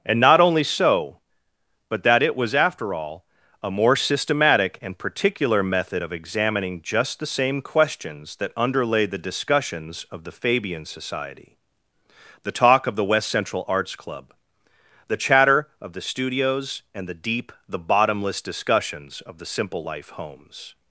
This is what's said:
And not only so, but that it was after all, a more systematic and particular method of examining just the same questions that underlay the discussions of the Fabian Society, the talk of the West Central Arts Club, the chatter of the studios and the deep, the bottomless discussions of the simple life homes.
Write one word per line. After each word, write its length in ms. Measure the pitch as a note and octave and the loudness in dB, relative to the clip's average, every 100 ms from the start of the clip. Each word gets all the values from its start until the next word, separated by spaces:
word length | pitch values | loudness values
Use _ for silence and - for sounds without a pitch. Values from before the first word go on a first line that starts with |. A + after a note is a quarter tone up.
And 140 | - A2+ | 0 4
not 220 | C3 E3 | 6 8
only 220 | F3 D#3+ | 6 4
so, 560 | C#3+ - F3 G2 C#2+ - _ _ _ _ _ _ _ | 0 2 2 2 -2 -14 _ _ _ _ _ _ _
but 140 | A2 | 0
that 200 | A#2 A#2 | 4 4
it 120 | D3+ | 4
was 200 | C3 A#2 | 0 0
after 380 | C3+ F3 - G#2+ | 2 0 -2 -6
all, 320 | E2+ D2+ E2 _ _ _ _ | -6 -8 -12 _ _ _ _
a 80 | G2+ | -6
more 240 | G2 A2+ | 2 4
systematic 840 | C3+ - C#3+ - D3 D3+ A#2+ F#2+ - | 4 2 -2 -2 2 4 4 2 -4
and 160 | G#2 F#2 | -12 -8
particular 640 | G2 - G3+ - C3 G#2+ | -10 -2 -2 0 2 2
method 420 | F#2+ F#2 F2 F#2 | 2 -2 -2 -6
of 120 | E2+ | -6
examining 680 | E2+ E2 A2 G#2+ G#2+ F#2 F2 | -10 -8 -2 -2 -2 -4 -8
just 380 | - G#2+ B2+ - | -4 -2 -2 -6
the 80 | D3+ | -6
same 340 | - C3 C#3 | -2 -2 -4
questions 760 | - D#3 D3+ - E2 D2+ D2+ - | -2 2 2 0 -12 -14 -16 -8
that 160 | G2 | -8
underlay 500 | - B2 C3 A#2 A2 | -2 0 0 0 0
the 120 | G#2 F#2+ | 0 -2
discussions 880 | F2+ - - C#3+ - E2 D#2+ E2 - | -8 -8 0 0 0 -10 -10 -14 -14
of 120 | F2 | -14
the 80 | E2 | -14
Fabian 540 | - B2 B2 G2+ E2 | -6 -2 -2 -2 -8
Society, 720 | D2+ D#2+ - D#2 C#2+ C2+ - _ _ _ _ _ _ _ - - | -10 -14 -10 -10 -10 -14 -20 _ _ _ _ _ _ _ -20 -12
the 100 | G#2 | -10
talk 340 | - B2 C3 - | 4 6 6 2
of 80 | |
the 100 | G#2 | -2
West 220 | G2+ G#2+ - | 2 2 2
Central 380 | A2+ G2 F#2 G2 | -2 -2 -6 0
Arts 300 | F#2+ F#2+ - | -2 -2 -10
Club, 360 | - C#2+ C2+ _ _ _ _ _ _ _ _ | -12 -12 -14 _ _ _ _ _ _ _ _
the 80 | G#2+ | -4
chatter 500 | - C3+ C3+ C#3 D3 _ | 4 6 6 4 0 _
of 100 | G2+ | -12
the 100 | E2+ | -10
studios 840 | - - C3 B2+ C3 C3+ C3+ - _ | -8 -4 -4 0 0 -2 -6 -12 _
and 140 | G#2 F#2 | -10 -10
the 60 | |
deep, 360 | E2 A2+ A#2+ - - _ | -8 -6 -6 -8 -20 _
the 120 | F#2+ | -10
bottomless 640 | E2 G2+ G#2+ G#2 G2+ - | 0 4 4 2 -4 -6
discussions 800 | - - - A2+ - D2+ C#2+ - | -8 -8 0 0 0 -12 -16 -18
of 140 | - E2 | -18 -16
the 80 | E2+ | -8
simple 360 | - G2+ F2+ | -6 -4 -6
life 280 | D#2+ D#2 - | -8 -10 -12
homes. 680 | - D#2+ C2+ C2+ - - _ _ | -14 -12 -14 -20 -20 -20 _ _